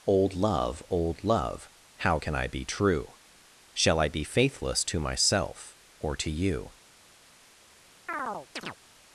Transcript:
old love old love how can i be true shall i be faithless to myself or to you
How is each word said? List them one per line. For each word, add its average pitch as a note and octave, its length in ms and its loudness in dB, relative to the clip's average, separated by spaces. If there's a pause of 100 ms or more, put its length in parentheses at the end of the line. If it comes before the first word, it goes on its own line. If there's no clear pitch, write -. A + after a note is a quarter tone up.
old G2 280 6
love F2+ 560 0
old E2 340 0
love D#2+ 460 0 (280)
how E2+ 200 2
can D2+ 180 -2
i B1+ 140 -2
be C2+ 160 -6
true F2+ 520 0 (580)
shall E2 260 2
i D#2 80 4
be D2+ 160 -2
faithless A#2+ 640 0
to E2+ 160 -2
myself - 760 -2 (220)
or D2 180 -2
to - 140 -4
you D#2 400 -2 (2500)